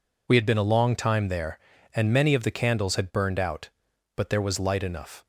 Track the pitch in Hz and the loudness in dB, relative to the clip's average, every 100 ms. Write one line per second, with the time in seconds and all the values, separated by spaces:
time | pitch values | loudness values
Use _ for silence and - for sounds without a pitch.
0 | _ _ - 123 110 107 101 110 120 117 | _ _ 2 4 4 0 2 2 2 0
1 | 113 110 101 90 80 - _ _ _ - | 0 0 0 -4 -6 -10 _ _ _ -2
2 | 107 127 151 139 113 - 120 113 98 - | 2 2 4 2 0 -2 0 0 -2 -2
3 | 95 101 98 92 90 76 - _ _ _ | -2 -2 -2 -2 -2 -6 -14 _ _ _
4 | _ - 104 104 101 95 95 98 95 82 | _ -8 -2 -2 -2 -2 -2 -2 -4 -8
5 | 69 - | -12 -20